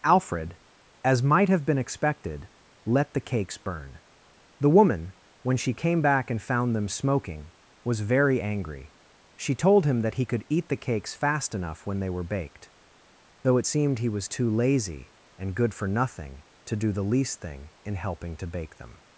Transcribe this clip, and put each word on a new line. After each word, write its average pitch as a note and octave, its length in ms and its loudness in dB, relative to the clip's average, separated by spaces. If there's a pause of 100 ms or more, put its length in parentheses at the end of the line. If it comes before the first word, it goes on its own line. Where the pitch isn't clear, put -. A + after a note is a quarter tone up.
Alfred, F2+ 540 2 (460)
as C3 180 4
might D#3 260 6
have F#3 160 2
been C#3+ 140 2
expected, B2 720 -4 (360)
let C3 280 2
the C3 80 0
cakes - 380 -4
burn. D2+ 400 -10 (600)
The C#3+ 100 4
woman, C3+ 440 6 (300)
when B2+ 140 2
she B2 180 -2
came E3+ 260 0
back C#3 300 2
and A2 100 -2
found B2 340 0
them G#2 120 0
smoking, F#2 640 -2 (320)
was A#2+ 160 -2
very B2+ 420 2
angry. D#2+ 540 -6 (400)
She - 180 -4
told F#3 320 4
him B2+ 160 2
that A2 140 -2
he C3 100 0
could A2+ 240 -4
eat D#3 200 0
the C#3 80 -2
cakes - 360 -4
fast D3 400 -2
enough F2 320 -6
when G2 140 -4
they F#2+ 100 -2
were F2+ 140 -4
baked, F2 480 -8 (720)
though B2+ 140 4
it A#2+ 100 0
seemed C#3+ 340 0
he A#2+ 100 -2
was G#2 200 -4
too A#2+ 200 -2
lazy G#2+ 640 0 (240)
and F#2+ 180 -6
good A#2 180 0
for - 140 -4
nothing F#2 560 -4 (220)
to A2+ 120 -4
do G#2+ 160 0
the G2 100 -2
least B2 380 -2
thing D2 320 -12 (120)
in G#2+ 100 -6
helping F2 420 -6
to F#2 100 -8
bake E2 300 -8
them. A#1 240 -20 (180)